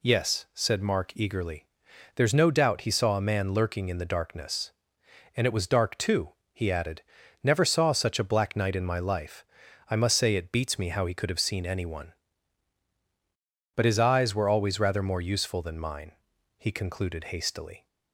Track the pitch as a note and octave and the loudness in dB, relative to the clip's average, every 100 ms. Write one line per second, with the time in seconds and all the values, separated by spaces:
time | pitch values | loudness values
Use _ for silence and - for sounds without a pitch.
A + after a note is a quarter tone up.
0 | A#2+ A2 - - - - - G#2 G2+ G2 | 4 2 2 -6 -6 -6 -2 0 0 -2
1 | F2+ - G#2 G2 E2+ D#2 _ _ _ - | -2 -4 -2 -2 -6 -10 _ _ _ -20
2 | - - A2+ C#3+ E3 D3 C3+ G#2 A2+ - | -14 0 2 6 4 4 2 2 -2 0
3 | A#2 G2+ G2+ G#2+ G2 G2+ A2 - F#2 F2 | 2 2 0 0 0 0 0 -2 -4 -4
4 | F2 F2 E2 D#2 C#2+ - - _ _ _ | -2 -2 -4 -10 -8 -8 -8 _ _ _
5 | _ - - - A#2+ A2 F#2 B2 A2 - | _ -20 -12 -2 0 0 2 4 4 0
6 | - G3 D#2+ _ _ _ G#2+ F2+ E2+ E2 | 0 0 -2 _ _ _ -2 0 -4 -10
7 | _ - - _ B2+ D#3 E3 - D#3+ C#3 | _ -20 -20 _ 0 4 4 4 2 2
8 | - - G2+ G#2+ G2+ G#2 F#2+ F#2+ F2+ F2 | 0 -2 0 2 2 0 -2 -2 -2 -2
9 | F2+ F#2 D2 - _ _ - - _ A2 | -2 -4 -6 -18 _ _ -20 -20 _ 0
10 | A#2 - A#2 G2 E2+ A#2+ C3 - F2+ G2 | 2 4 4 2 0 -2 -2 -4 -2 -2
11 | F2+ F2 F2+ F2 - F#2+ F2 F#2 E2+ D#2+ | -4 -4 -4 -2 -2 -4 -4 -4 -4 -8
12 | E2 _ _ _ _ _ _ _ _ _ | -14 _ _ _ _ _ _ _ _ _
13 | _ _ _ _ _ _ _ - A#2 G#2+ | _ _ _ _ _ _ _ 2 2 4
14 | A#2 C3 B2 G2+ G2+ G#2+ G2+ F#2+ G2+ G2+ | 4 4 2 0 2 2 0 0 0 2
15 | F#2+ F#2 F2+ G2+ - F#2 E2+ D#2+ D#2+ D2 | -2 -2 -2 -4 -2 -4 -6 -8 -8 -8
16 | D#2 _ _ _ _ _ A2 - F#2+ - | -14 _ _ _ _ _ -6 -4 -8 -4
17 | F#2+ E2 - E2+ - - D#2 - _ _ | -6 -6 -10 -8 -8 -8 -14 -18 _ _
18 | _ | _